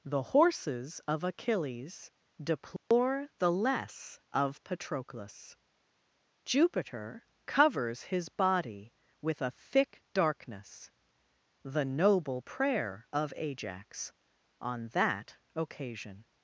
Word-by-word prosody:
The 140 -1 -1
horses 160 - +3
of 150 +1 0
Achilles 175 - -3 0.3
deplore 235 - +1
the 175 -1 +4
less 220 +10 -1
of 140 0 0
Patroclus: 135 - -8 0.9
Jupiter 320 +7 +1 0.2
covers 125 - +4
his 180 -3 -2
body 145 - 0 0.3
with 155 -2 -2
a 125 -1 0
thick 270 - +1
darkness: 145 - -2 0.7
the 145 +2 0
noble 145 -2 +3
prayer 165 - -1
of 145 0 -1
Ajax 110 -11 -6 0.5
on 120 -2 -5
that - - +1 0.2
occasion. 120 -10 -7
150 Hz, 90 wpm, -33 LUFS, 125-190 Hz, 0.9 s, the